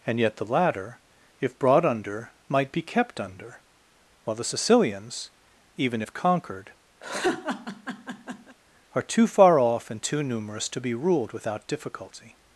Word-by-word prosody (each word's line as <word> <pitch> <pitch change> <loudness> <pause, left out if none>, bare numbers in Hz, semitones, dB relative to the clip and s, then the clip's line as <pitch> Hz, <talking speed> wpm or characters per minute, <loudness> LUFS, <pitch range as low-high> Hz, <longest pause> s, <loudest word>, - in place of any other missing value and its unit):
"And 120 -2 -2
yet 110 -2 +1
the - - -6
latter, - - 0 0.4
if - - -4
brought - - +6
under, 105 0 -3
might 135 -1 +1
be 165 - -3
kept 240 +8 -2
under; 95 -1 -12 0.6
while 110 -1 -4
the 120 0 -6
Sicilians, 120 - +2 0.5
even 120 -4 -1
if 110 - -8
conquered, 180 -1 -2 2.2
are - - 0
too 230 0 +4
far 195 -4 +8
off 115 -1 +1
and 110 -2 -9
too 150 0 -2
numerous 110 -4 -5
to 130 - -7
be 125 -2 -3
ruled 170 - 0
without - - -7
difficulty. - - -10
120 Hz, 140 wpm, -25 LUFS, 110-170 Hz, 2.2 s, far